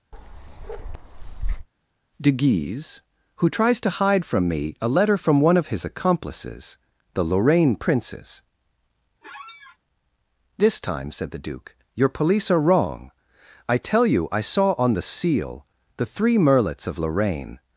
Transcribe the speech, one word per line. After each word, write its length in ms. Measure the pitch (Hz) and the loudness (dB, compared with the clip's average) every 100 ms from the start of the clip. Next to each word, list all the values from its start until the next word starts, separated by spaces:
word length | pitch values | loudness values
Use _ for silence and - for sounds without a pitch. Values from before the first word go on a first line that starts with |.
| _ - - - - - - 427 - - - - - - - - - _ _ _ _ _ | _ -20 -18 -18 -18 -14 -12 -10 -10 -12 -14 -14 -12 -2 0 0 -6 _ _ _ _ _
de 100 | 143 | 0
Guise, 720 | 131 139 95 73 117 156 - _ _ _ - | 2 2 2 0 -8 -10 -16 _ _ _ -2
who 120 | 170 | 0
tries 320 | - 233 240 | 2 2 2
to 80 | 196 | -2
hide 360 | - 196 196 | 0 2 2
from 220 | - 104 87 | 2 0 2
me 280 | 78 76 - | 0 -4 -4
a 60 | 120 | 0
letter 300 | 147 208 202 | 2 2 2
from 240 | - 143 | 4 4
one 160 | 151 180 | 6 4
of 100 | 156 | 2
his 180 | 92 | -6
accomplices, 920 | 82 - 185 175 78 - 60 57 - - _ _ _ | -6 -2 0 0 -2 -10 -12 -14 -18 -20 _ _ _
the 100 | - | -2
Lorraine 500 | 82 90 120 170 151 | 0 2 4 4 4
princes." 680 | 101 - 131 - - - - _ _ _ _ _ _ _ _ - 1077 1077 1077 1077 _ _ _ _ _ _ _ _ - | 2 0 -2 -2 -14 -16 -20 _ _ _ _ _ _ _ _ -20 -18 -18 -20 -20 _ _ _ _ _ _ _ _ 2
"This 220 | 214 - | 2 2
time," 320 | - 76 71 | -4 -4 -6
said 200 | - 76 | -6 -8
the 60 | 76 | -6
duke, 380 | 76 65 - _ _ | -8 -10 -14 _ _
"your 160 | - 131 | 0 0
police 400 | - 156 208 - | 2 0 0 2
are 120 | 170 | 2
wrong." 500 | 151 185 92 62 65 _ _ _ - - - | 4 2 2 -6 -16 _ _ _ -20 -16 -2
"I 100 | 123 | -2
tell 280 | - 220 240 | 0 2 4
you 220 | 107 80 | 2 0
I 120 | 104 | -4
saw 320 | 107 - 196 | -2 0 0
on 200 | 180 123 | 2 0
the 80 | 95 | 0
seal 640 | - - 175 131 67 64 _ _ _ - | -2 -4 0 0 -2 -10 _ _ _ -8
the 100 | 123 | -6
three 320 | - 226 233 | 0 2 4
merlets 480 | 147 135 95 73 - | 6 6 2 -2 -8
of 120 | 80 | -4
Lorraine. 580 | 80 82 104 76 58 58 _ | -2 0 0 -2 -8 -16 _